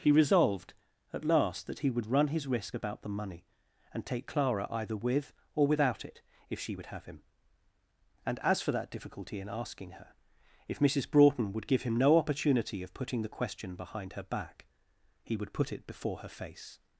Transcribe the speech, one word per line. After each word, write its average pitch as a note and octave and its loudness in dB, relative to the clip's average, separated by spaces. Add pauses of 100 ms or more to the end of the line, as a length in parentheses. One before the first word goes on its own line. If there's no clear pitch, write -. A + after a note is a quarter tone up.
He D3+ 4
resolved, C#3+ 4 (400)
at D3+ -6
last, C#3 2
that C3+ -6
he C3+ 0
would A2+ -2
run C#3 2
his D3 -4
risk B2 -2
about A2 -6
the - -10
money, G2+ -6 (500)
and A#2+ -6
take B2 -6
Clara B2 0
either A2 -4
with B2 -2 (220)
or D3+ 4
without C#3+ 0
it, - -16 (300)
if G#2+ -4
she - -6
would F2+ -8
have F#2+ -10
him. E2 -14 (1040)
And B2 -2
as F#3 2
for C3 0
that G#2+ -4
difficulty G2+ -8
in G2 -8
asking G#2 -8
her, F2+ -16 (580)
if - -2
Missus C#3 2
Broughton C#3 6
would A2 -6
give B2+ 2
him A#2 0
no C#3+ 6
opportunity C3+ 0
of - -12
putting A#2+ -4
the A2 -4
question - -6
behind F#2+ -10
her F#2+ -8
back, - -8 (580)
he A2+ -2
would G2+ -6
put - -2
it - -10
before G#2+ -6
her G2+ -12
face. - -14 (200)